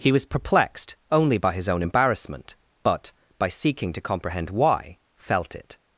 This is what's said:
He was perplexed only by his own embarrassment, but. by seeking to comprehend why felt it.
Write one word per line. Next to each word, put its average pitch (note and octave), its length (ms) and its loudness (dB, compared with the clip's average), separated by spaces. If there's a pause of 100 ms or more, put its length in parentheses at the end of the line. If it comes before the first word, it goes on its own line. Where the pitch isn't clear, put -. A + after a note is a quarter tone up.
He C3+ 100 4
was C3+ 140 2
perplexed - 680 0 (160)
only D#3 260 4
by F#2 160 0
his F#2 160 -4
own F2 140 0
embarrassment, F2 760 0 (300)
but. - 260 0 (260)
by F#2+ 120 0
seeking G#2+ 440 -2
to F#2+ 80 -8
comprehend F2 480 -4
why A2 480 0 (200)
felt - 380 -2
it. - 220 -16 (200)